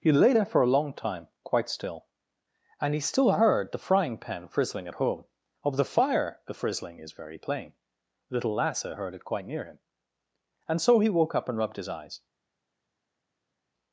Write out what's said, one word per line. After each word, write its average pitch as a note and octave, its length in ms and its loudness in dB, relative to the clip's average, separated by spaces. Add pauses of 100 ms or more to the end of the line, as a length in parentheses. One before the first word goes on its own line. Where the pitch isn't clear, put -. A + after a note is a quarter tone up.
He D#3+ 100 4
lay F3+ 220 6
there A3+ 140 4
for D3 180 2
a B2 40 4
long C#3 260 2
time F2+ 340 -6 (160)
quite A#2 260 0
still, E2+ 380 -8 (720)
and D3 140 -2
he D3+ 60 -2
still A#3+ 320 2
heard D#3 400 2
the G#2 60 -6
frying F3 380 2
pan F2 300 -10
frizzling A2+ 400 -2
at E2+ 80 -10
home G#2+ 300 -2 (400)
of C#3 120 0
the C3 80 2
fire, A3 640 0
the - 80 -8
frizzling E2+ 460 -6
is D#2 100 -12
very D#2+ 260 -12
plain, G2+ 380 -6 (560)
Little A#2+ 240 -2
Lasse C3+ 300 -2
heard F2+ 320 -6
it F#2 100 -16
quite G2+ 220 -4
near B2+ 180 -6
him; D#2 140 -20 (880)
and E3 140 -2
so A#3+ 200 6
he G#3+ 80 4
woke E3 260 2
up C3 140 0
and A#2+ 80 -2
rubbed A2 220 -2
his F#2 100 -8
eyes. D#2+ 320 -10 (1700)